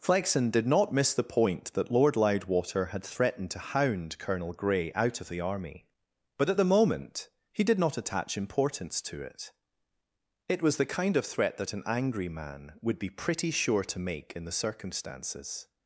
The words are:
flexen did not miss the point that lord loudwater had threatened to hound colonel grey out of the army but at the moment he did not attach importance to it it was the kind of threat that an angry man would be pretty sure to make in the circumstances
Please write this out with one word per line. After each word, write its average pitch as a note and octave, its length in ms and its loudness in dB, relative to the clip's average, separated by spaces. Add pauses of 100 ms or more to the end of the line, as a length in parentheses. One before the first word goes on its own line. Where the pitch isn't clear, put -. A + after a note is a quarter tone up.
flexen E3+ 480 2
did A2+ 160 2
not D#3 260 4
miss C3+ 220 2
the - 180 0
point G2 420 2
that - 180 0
lord C3 240 6
loudwater F#2+ 720 2
had F#2+ 160 -6
threatened - 480 -2
to F#2 80 -8
hound G2+ 580 -2
colonel F2+ 340 -4
grey F2+ 420 0
out A#2 280 0
of - 80 -12
the F2 100 -6
army F2+ 460 -6 (540)
but C#3+ 100 4
at F#3+ 80 2
the G3 80 4
moment F3+ 640 2 (240)
he G#3 120 0
did G#3+ 140 4
not E3 200 2
attach - 400 -4
importance G2+ 640 -2
to C#2+ 200 -10
it - 300 -12 (960)
it F3+ 140 0
was D#3 160 4
the C#3 80 2
kind F#3 320 0
of B2+ 100 2
threat - 300 0
that - 160 -4
an G2+ 120 -6
angry A2+ 440 0
man D2 540 -10
would A2+ 160 0
be F#2+ 100 -4
pretty E3 420 -4
sure G#2+ 340 0
to - 140 -8
make F2 380 -6
in E2+ 80 -8
the E2 80 -8
circumstances - 1120 -8 (180)